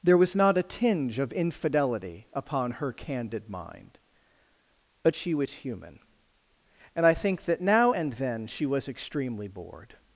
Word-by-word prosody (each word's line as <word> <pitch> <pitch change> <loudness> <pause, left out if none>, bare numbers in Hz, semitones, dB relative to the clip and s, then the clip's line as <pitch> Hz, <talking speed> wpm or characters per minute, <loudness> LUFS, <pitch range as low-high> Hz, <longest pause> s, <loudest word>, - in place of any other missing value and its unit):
There 180 0 +8
was 180 +1 +4
not 195 -1 +6
a 180 - +3
tinge 175 - 0
of 135 -3 -2
infidelity 140 - -1
upon 135 -3 -3
her 135 +1 -5
candid 115 -5 -7
mind, 90 -3 -13 1.0
but 165 -1 +4
she 165 +1 -3
was 140 -3 -3
human, - - -10 1.0
and 165 - 0
I 165 0 +9
think 190 +1 -2
that 170 0 +1
now 220 +6 +6
and 155 - -1
then 115 -3 -4
she 130 +5 -3
was 135 0 -1
extremely 125 -6 -5
bored. 90 -2 -16
140 Hz, 155 wpm, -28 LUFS, 120-175 Hz, 1.0 s, I